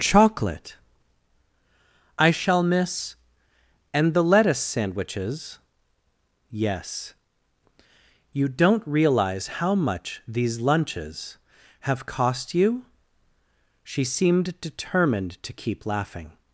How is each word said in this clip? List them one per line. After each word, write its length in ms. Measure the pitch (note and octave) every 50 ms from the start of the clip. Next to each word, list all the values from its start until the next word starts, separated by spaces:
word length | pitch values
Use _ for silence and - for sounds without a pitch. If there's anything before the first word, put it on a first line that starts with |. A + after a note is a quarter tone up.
"Chocolate. 760 | - - - G3+ A3 G#3+ G#3+ - B2 F#2 D#2 - _ - - _ _ _ _ _ _ _ _ _ _ _ _ _ _ _ _ _ _ _ _ _ _ _ _ _ _ _ _
I 140 | - D#3 E3
shall 320 | E3 - - F#3+ F3+ F3+ F3
miss" 520 | F3 F3 F3+ F3+ F3 - - - - - _ _ _ _ _ _ _ _ _ _ _ _ _ _ _ -
"And 220 | D3 D#3 E3 D#3
the 80 | F3 E3+
lettuce 340 | E3+ F#3+ G#3 A3+ F#3+ C#3
sandwiches?" 1000 | - - - - A#2+ G#2+ G2 F2+ G2+ F#2 - - G#2 F#2+ G#2 C3+ D#3+ - - - - _ _ _ _ _ _ _ _ _ _ _ _ _ _ _ _ _ _
"Yes. 640 | A#2 G#2+ A2 G#2 G2 F2 - - - - - - _ _ _ _ _ _ _ _ _ _ _ _ _ _ _ _ _ _ _ _ _ _ _ _ _
You 140 | C#3 C#3
don't 340 | C#3 B2+ C3+ E3+ F#3 A3+ A3 -
realize 600 | D3+ C#3+ D3+ D#3 D3+ C3 A2+ G2 F#2+ F#2+ F#2+ -
how 280 | - - - E3+ F3+ G3+
much 460 | G3 E3 A#2 F#2 E2+ - - - - _
these 320 | - G#2+ A#2+ A#2+ A#2 A2+ A#2
lunches" 760 | A2+ C#3 D3+ E3 D#3 - - F2 D#2 D#2 D#2 - - - - _ _ _ _ _ - - _ _
"Have 260 | - C#3 C3 C3 -
cost 480 | - - - B2 B2 B2+ B2+ - - -
you?" 320 | E3+ F#3+ A3 A#3+ B3+ B3 _ _ _ _ _ _ _ _ _ _ _ _ _ _ _ _ _ _ _ _
She 200 | - - C#3+ C3+
seemed 560 | B2+ - - F#3+ F3 F3 F3+ F3+ F3+ E3+ _
determined 760 | - D#3+ _ - - - - F#3 F3 D3+ A2+ G2+ F#2+ F2+ E2+ _
to 100 | - -
keep 320 | - - - A#2 G2 - -
laughing. 480 | G#2+ G#2 G#2 G2 - - F2 D#2+ D2+ - _ _ _